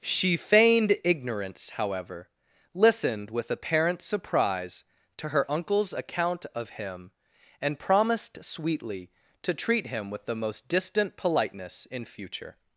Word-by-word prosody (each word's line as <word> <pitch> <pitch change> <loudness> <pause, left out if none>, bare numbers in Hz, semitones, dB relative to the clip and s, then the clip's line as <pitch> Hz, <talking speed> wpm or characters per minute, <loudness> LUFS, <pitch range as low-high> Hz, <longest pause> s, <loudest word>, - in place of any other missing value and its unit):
She 185 -2 +5
feigned 215 +2 +6
ignorance 120 - -1
however, 95 -4 -6 0.4
listened 185 - +3
with 115 0 -4
apparent 165 +2 +1
surprise 95 - -1 0.3
to 155 - -6
her 140 -1 +1
uncle's 190 +6 0
account 175 0 -3
of 120 -2 -7
him 95 -3 -10 0.5
and 145 +1 -2
promised 215 +3 +2
sweetly 115 - -2 0.3
to 180 - 0
treat 230 +7 +1
him 110 -5 -6
with 105 - -9
the 115 - -3
most 110 +1 -5
distant 185 +3 +1
politeness 100 - -1
in 125 -3 -9
future. 95 -3 -11
150 Hz, 125 wpm, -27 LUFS, -, 0.5 s, feigned